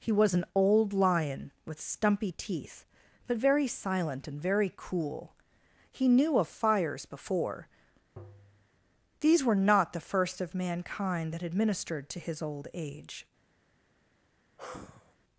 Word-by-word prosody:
He 230 - -2
was 210 -2 +5
an 180 0 +1
old 200 +2 +4
lion 170 -8 +1
with 155 -1 -10
stumpy 210 -2 0
teeth, - - -8 0.4
but 245 -1 0
very 275 +4 +4
silent 185 - -2
and 145 0 -9
very 195 +2 +1
cool; 165 -5 -6 0.6
he 260 - 0
knew 260 +3 +5
of 170 - +1
fires 200 -7 0
before; - - -4 1.5
these 315 0 +6
were 230 -4 +3
not 195 -2 +4
the 170 - -4
first 185 +2 -2
of 180 -2 -5
mankind 175 -2 -4
that 165 - -7
had 170 0 -6
ministered 185 -9 -1
to 175 - -5
his 165 -1 -6
old 150 -1 -7
age. 150 -3 -10
185 Hz, 130 wpm, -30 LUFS, 165-210 Hz, 1.5 s, these